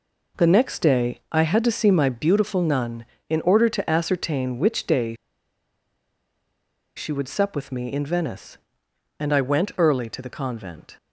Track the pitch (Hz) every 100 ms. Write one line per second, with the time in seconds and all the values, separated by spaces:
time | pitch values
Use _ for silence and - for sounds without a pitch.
0 | _ _ _ - 170 190 262 - 156 127
1 | 123 - _ 160 156 208 226 - 208 180
2 | 135 117 151 208 202 185 170 135 120 117
3 | 117 _ _ 160 175 214 226 - - 160
4 | 160 180 - 143 127 120 185 - - 143
5 | 117 113 _ _ _ _ _ _ _ _
6 | _ _ _ _ _ _ _ _ _ -
7 | - 143 135 - 202 147 - 127 123 139
8 | 143 175 151 95 - - _ _ _ _
9 | _ _ 147 143 131 143 - - 160 131
10 | 117 - 123 - 135 113 98 78 - -
11 | _